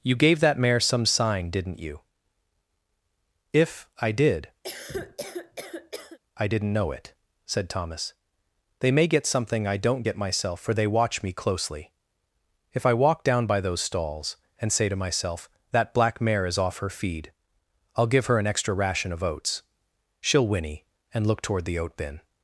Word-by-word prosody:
"You 125 0 +2
gave 155 +6 +6
that 150 -4 +5
mare 120 -1 +4
some 120 -1 +3
sign, 105 -6 +3
didn't 90 -1 -5
you?" 75 -3 -11 1.5
"If 155 +2 +2
I 110 -2 +1
did, 145 +8 +2 1.9
I 105 - -1
didn't 105 -2 -1
know 105 -2 0
it," - - -12 0.3
said 95 -3 -3
Thomas. 85 -4 -5 0.7
"They 130 - +4
may 155 +5 +6
get 155 -4 +2
something 115 -4 0
I 100 0 0
don't 120 +5 0
get 110 -1 -2
myself, 95 -3 -2
for 115 - -1
they 110 -2 +1
watch 115 +1 +1
me 95 -3 -5
closely. 75 -3 -4 0.8
If - - -4
I 125 - +6
walk 150 +7 +3
down 120 -4 +3
by 100 -2 +2
those 90 -2 -2
stalls, 75 -2 -4 0.2
and 110 -1 -2
say 110 -2 +4
to 100 - -3
myself, 90 -2 -3 0.2
'That - - +2
black 115 -1 +2
mare 105 -4 +2
is 90 +2 -1
off 95 0 -1
her 100 - -5
feed, 85 -5 -7 0.6
I'll 115 - +4
give 135 +3 +3
her 120 -2 +5
an 105 - 0
extra 105 0 0
ration 95 -2 -1
of 85 +3 -6
oats,' 90 - -2 0.6
she'll 135 -7 +4
whinny, 80 -7 -4 0.3
and 110 -2 -1
look 110 -1 +1
toward 95 -5 -2
the 85 -1 -3
oat 85 0 -6
bin." 75 +2 -8
105 Hz, 170 wpm, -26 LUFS, 90-120 Hz, 1.9 s, gave